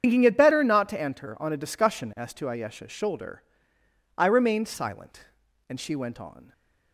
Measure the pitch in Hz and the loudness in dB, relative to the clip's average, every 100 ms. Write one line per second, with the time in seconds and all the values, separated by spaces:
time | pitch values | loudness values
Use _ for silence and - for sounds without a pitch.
0 | 247 247 247 - 294 302 262 208 202 214 | 4 6 4 8 6 6 4 2 2 -4
1 | 143 131 104 107 156 151 147 - 220 - | -6 -8 -12 -8 -6 -6 -8 0 0 0
2 | 113 110 120 - 139 117 107 - - - | -10 -10 -12 -8 -6 -6 -8 -12 -16 -6
3 | 214 156 92 - _ _ _ _ _ _ | -4 -4 -10 -14 _ _ _ _ _ _
4 | _ - 180 240 240 214 220 - 113 95 | _ 0 4 4 4 0 -4 -6 -8 -8
5 | - - - _ _ _ _ 131 - 147 | -18 -20 -20 _ _ _ _ -12 -6 -6
6 | 120 120 87 - 64 _ _ _ _ | -6 -10 -16 -16 -20 _ _ _ _